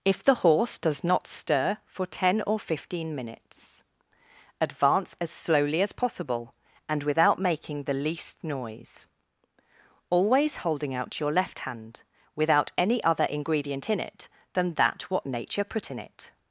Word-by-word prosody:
If 195 -1 +2
the 270 - +7
horse 175 +2 +4
does 150 -5 0
not 180 +1 +2
stir 150 +8 +1
for 185 -1 -5
ten 185 +3 +2
or 215 +1 +2
fifteen 160 -3 -5
minutes, 120 -5 -9 0.8
advance - - +2
as 170 - -2
slowly 155 -1 +2
as 200 +2 +2
possible, 125 - -3 0.3
and 150 -1 -1
without 150 +3 +5
making 160 -5 -2
the 140 - -1
least 155 +4 -3
noise, 130 -8 -6 1.0
always 255 +12 +4
holding 150 -5 -2
out 125 0 -4
your 150 -1 0
left 185 +4 0
hand, 115 -1 -8 0.3
without 155 -1 +3
any 225 +7 +2
other 165 -1 +4
ingredient 145 +2 -2
in 210 - +1
it - - -6 0.3
than 180 -1 +1
that - - +2
what 185 - -1
nature 130 +10 -2
put 215 +1 -5
in - - -6
it." - - -12
160 Hz, 150 wpm, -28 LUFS, 145-185 Hz, 1.0 s, the